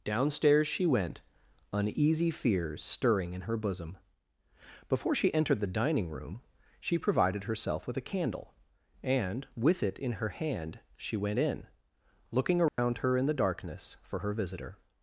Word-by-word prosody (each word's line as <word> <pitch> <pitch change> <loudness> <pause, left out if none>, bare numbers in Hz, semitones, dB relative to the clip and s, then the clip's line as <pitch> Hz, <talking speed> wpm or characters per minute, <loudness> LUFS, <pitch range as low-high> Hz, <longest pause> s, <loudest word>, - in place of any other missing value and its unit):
Downstairs 145 +6 +4
she 180 +4 0
went, 115 - +1 0.5
uneasy 150 +11 +2
fears 90 - -1
stirring 100 -8 +1
in 90 - -6
her 115 +3 -2
bosom. 95 -5 -4 0.9
Before - - +1
she - - +3
entered 155 -7 +3
the 105 - -1
dining 110 - +1
room 85 +7 -9 0.4
she 170 - 0
provided 100 - +2
herself 110 +1 -1
with - - -5
a - - -4
candle, - - -3 0.5
and, 130 -1 0
with 145 +7 +3
it 100 - -1
in 125 -3 -2
her 110 -1 -3
hand, 105 - -4 0.2
she - - -4
went 105 0 -1
in, - - 0 0.6
looking 155 +9 +2
around 120 -7 +2
her 130 +1 +2
in 130 - +2
the 150 - +3
darkness 140 - -2
for - - -5
her 105 0 -2
visitor. 95 -4 -5
115 Hz, 155 wpm, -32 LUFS, 100-150 Hz, 0.9 s, Downstairs